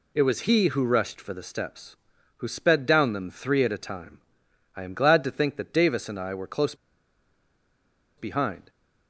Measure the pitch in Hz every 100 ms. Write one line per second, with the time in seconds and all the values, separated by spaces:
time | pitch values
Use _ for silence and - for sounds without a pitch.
0 | _ 151 131 113 - 226 185 139 123 120
1 | 101 - - 92 87 - 90 - - -
2 | _ _ _ _ 117 - 170 156 127 156
3 | 135 104 90 - 131 139 123 101 - 95
4 | 78 80 _ _ _ _ _ - 92 95
5 | 139 165 135 - 147 - 98 160 170 117
6 | - 98 92 95 95 - 147 - _ _
7 | _ _ _ _ _ _ _ _ _ _
8 | _ _ 110 139 127 85 - _ _ _